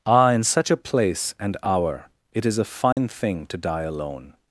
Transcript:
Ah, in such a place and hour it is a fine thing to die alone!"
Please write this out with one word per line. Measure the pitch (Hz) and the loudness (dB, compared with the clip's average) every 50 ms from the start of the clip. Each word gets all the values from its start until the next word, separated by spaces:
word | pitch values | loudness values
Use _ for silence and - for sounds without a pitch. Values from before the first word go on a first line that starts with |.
| _ | _
Ah, | 117 117 127 127 123 | 6 6 8 8 6
in | 123 113 113 | 4 4 2
such | - - 165 160 - | 2 0 0 2 2
a | 170 | 0
place | - _ - - 127 110 92 82 - - - - - | -2 _ -2 0 2 2 2 0 -2 -6 -8 -8 -6
and | 104 101 92 - | -6 -6 -6 -4
hour | - 98 95 90 87 80 69 62 - _ _ _ _ _ _ | -2 0 0 2 0 0 -4 -6 -12 _ _ _ _ _ _
it | 110 110 | -2 -2
is | 117 107 | 0 0
a | 113 104 | 0 -2
fine | - - - - 127 127 131 131 | -4 -4 0 0 0 2 0 -2
thing | 117 - - - 107 95 82 76 | -4 -4 -4 -4 -4 -4 -4 -8
to | - - | -10 -12
die | 87 82 87 80 82 80 | -6 -6 -4 -4 -4 -4
alone!" | 80 78 76 76 73 71 65 65 69 _ _ _ _ | -6 -6 -6 -8 -8 -10 -12 -14 -20 _ _ _ _